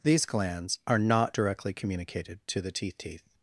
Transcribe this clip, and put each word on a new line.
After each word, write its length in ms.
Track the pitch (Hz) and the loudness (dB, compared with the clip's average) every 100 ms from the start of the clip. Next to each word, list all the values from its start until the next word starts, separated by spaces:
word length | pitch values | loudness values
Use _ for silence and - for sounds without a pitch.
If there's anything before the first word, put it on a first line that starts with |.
These 220 | 147 156 | 4 4
glands 540 | - 107 95 87 87 - - | 2 -2 -2 -4 -6 -6 0
are 100 | 113 | 2
not 380 | 107 113 117 | 6 4 4
directly 400 | - 101 98 101 | 2 0 0 -6
communicated 680 | 92 104 90 87 - 85 90 - | -4 -4 -4 -6 -8 -10 -12 -6
to 140 | 101 | -6
the 100 | 92 | -4
teeth 260 | - 98 - | -6 -8 -8
teeth. 380 | 82 80 _ _ | -14 -14 _ _